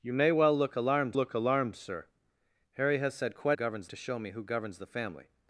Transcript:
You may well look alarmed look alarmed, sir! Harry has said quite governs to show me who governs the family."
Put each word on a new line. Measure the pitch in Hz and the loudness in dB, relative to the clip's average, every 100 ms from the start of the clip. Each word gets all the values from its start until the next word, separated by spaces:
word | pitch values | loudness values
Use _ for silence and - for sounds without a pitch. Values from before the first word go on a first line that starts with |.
You | 120 | -2
may | 131 151 | 2 4
well | 160 151 147 | 6 6 6
look | 139 | 2
alarmed | 127 123 143 131 | 2 2 2 2
look | 135 127 | 0 0
alarmed, | 117 117 135 123 | 0 2 2 0
sir! | 95 - 87 - _ _ _ _ _ _ | -6 -10 -10 -10 _ _ _ _ _ _
Harry | - 139 143 | -2 0 0
has | 139 | -2
said | - 120 | -2 -6
quite | - 147 | -2 0
governs | 147 117 107 90 | 2 0 -4 -10
to | - | -12
show | - 120 | -6 -6
me | 104 | -6
who | 107 | -10
governs | 101 117 107 87 | -6 -6 -6 -12
the | 95 | -10
family." | 120 110 76 67 _ | -8 -8 -10 -18 _